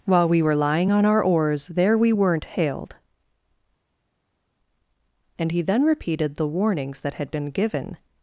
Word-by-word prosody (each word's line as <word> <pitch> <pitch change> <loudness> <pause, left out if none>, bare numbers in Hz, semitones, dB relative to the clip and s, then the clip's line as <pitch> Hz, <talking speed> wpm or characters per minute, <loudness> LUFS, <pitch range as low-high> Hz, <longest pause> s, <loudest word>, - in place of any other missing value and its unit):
While 180 -3 +4
we 165 0 +3
were 155 -1 +2
lying 150 +6 +1
on 205 0 +3
our 215 0 +4
oars 155 -4 0
there 185 +6 +2
we 230 0 +3
weren't 190 -7 +1
hailed." 150 -6 -4 2.4
And 165 -1 -2
he 175 0 -1
then 210 - +1
repeated 160 - -1
the 155 -2 -2
warnings 150 -6 -2
that 140 0 -6
had 145 - -7
been 145 -2 -5
given. 210 +10 -4
170 Hz, 155 wpm, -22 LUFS, 150-200 Hz, 2.4 s, While